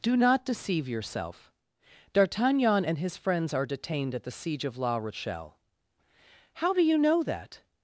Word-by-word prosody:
"Do 245 +2 +2
not 250 +1 +5
deceive 185 - -2
yourself. 115 -4 -7 0.6
D'Artagnan 215 +1 +4
and 160 -1 -1
his 180 +2 -4
friends 170 -5 -1
are 135 +1 0
detained 140 -1 -4
at - - -6
the 125 - -8
siege 150 -2 -5
of 130 -2 -5
La 120 -2 -1
Rochelle." 90 -8 -7 1.0
"How 355 +3 0
do 360 - +4
you 320 -1 +5
know 310 +2 +4
that?" - - -7
170 Hz, 160 wpm, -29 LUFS, -, 1.0 s, not